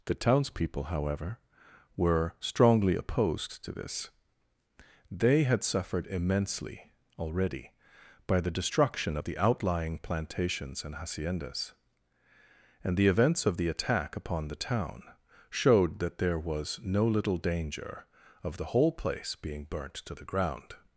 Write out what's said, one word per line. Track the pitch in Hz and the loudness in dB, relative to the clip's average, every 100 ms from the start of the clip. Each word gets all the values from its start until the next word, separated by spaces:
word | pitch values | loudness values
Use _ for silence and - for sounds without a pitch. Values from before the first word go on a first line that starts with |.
The | - | -4
townspeople, | 85 120 135 139 - 85 71 | 0 4 4 2 -2 -2 -2
however, | 71 80 73 73 78 117 _ _ - - _ | -4 -2 -2 -2 -6 -8 _ _ -20 -20 _
were | - 85 82 82 - | 0 4 4 2 -4
strongly | - - 120 113 98 | -8 6 6 8 4
opposed | 90 - - 98 - - - | 2 -2 0 0 -2 -8 -12
to | - | -12
this. | - - - - _ _ _ _ _ _ - - _ _ | -10 -8 -10 -12 _ _ _ _ _ _ -20 -20 _ _
They | 90 117 147 | 2 4 4
had | 135 117 | 4 2
suffered | - 101 87 90 87 | 0 -2 -2 -4 -2
immensely, | 95 90 95 98 - - - - _ _ - | -2 2 0 0 -6 -10 -12 -18 _ _ -8
already, | 82 87 92 65 - _ _ - - - - | -4 -2 -2 -4 -12 _ _ -20 -20 -18 0
by | 92 | 2
the | 87 | 2
destruction | 85 - - 135 - - 76 | -2 -2 2 2 2 -4 -4
of | |
the | 73 - | -4 0
outlying | 104 120 98 85 80 80 | 2 2 0 0 -2 -6
plantations | - 82 80 - 87 - 73 65 | -4 -4 -4 -2 -2 -2 -8 -10
and | 78 76 | -10 -10
haciendas; | 82 - 78 90 67 - - _ _ _ _ _ _ _ _ _ _ _ | -10 -6 -4 -4 -6 -8 -10 _ _ _ _ _ _ _ _ _ _ _
and | 95 90 | -2 4
the | 98 | 6
events | 90 135 170 | 6 4 4
of | 107 85 | 0 0
the | 85 | -2
attack | - - 110 73 95 | -2 -2 -2 -2 -8
upon | - 85 76 | -4 -4 -4
the | 76 | -8
town | - 117 - - - - _ _ _ | -4 -4 -4 -10 -20 -20 _ _ _
showed | - 131 110 87 - | 2 6 6 6 0
that | 87 - | -6 0
there | 92 82 | 0 0
was | 82 76 76 - | -2 -4 -4 -8
no | 101 98 113 | -2 2 2
little | 107 104 90 | 2 0 0
danger | 90 85 78 - - - - _ - _ | 0 -2 -4 -6 -10 -12 -18 _ -20 _
of | 85 80 | -8 -6
the | - | 0
whole | 120 160 | 2 2
place | - 92 - - | 0 -4 -4 -8
being | - 80 73 | -10 -8 -8
burnt | 76 82 69 - | -6 -8 -8 -12
to | - | -14
the | 73 76 | -14 -4
ground. | 98 87 60 - - _ | -2 -2 -4 -12 -20 _